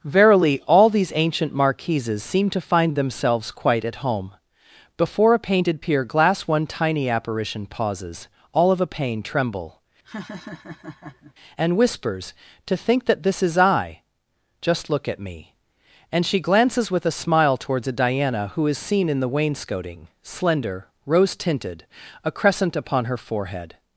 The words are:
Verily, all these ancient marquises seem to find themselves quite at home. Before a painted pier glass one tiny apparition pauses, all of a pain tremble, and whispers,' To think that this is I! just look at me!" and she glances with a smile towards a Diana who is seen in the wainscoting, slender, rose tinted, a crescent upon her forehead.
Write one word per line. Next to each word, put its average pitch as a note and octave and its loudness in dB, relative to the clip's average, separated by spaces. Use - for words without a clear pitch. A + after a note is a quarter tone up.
Verily, F3 6
all G3 8
these G3+ 0
ancient D#3+ -2
marquises C3+ 0
seem G3 0
to F3+ -2
find E3 2
themselves B2+ -2
quite A#2+ 0
at A2+ -6
home. G2+ -6
Before G#3 2
a A#3 2
painted F3+ -2
pier C#3 0
glass D#3+ 2
one D#3 0
tiny D#3 -2
apparition A2 -4
pauses, F#2+ -6
all F3 4
of F3+ 0
a F3 0
pain A#2 -4
tremble, G2 -4
and E3+ 0
whispers,' A#2 -2
To F#3 -2
think B3 0
that F#3 2
this F#3+ 0
is E3+ 0
I! C#3 2
just - -2
look C#3+ -2
at G#2+ -6
me!" F2 -12
and E3+ 0
she G3 0
glances G#3+ 2
with F3+ -2
a D#3+ 2
smile D#3+ 2
towards B2+ -4
a C3 -4
Diana B2 0
who D#3 -2
is D3 -2
seen G3 -2
in C#3 0
the B2+ -2
wainscoting, F#2+ -4
slender, A#2+ -2
rose F3+ 4
tinted, G#2+ -4
a D#3 0
crescent F#3+ 0
upon C3 -2
her B2+ -4
forehead. F#2 -8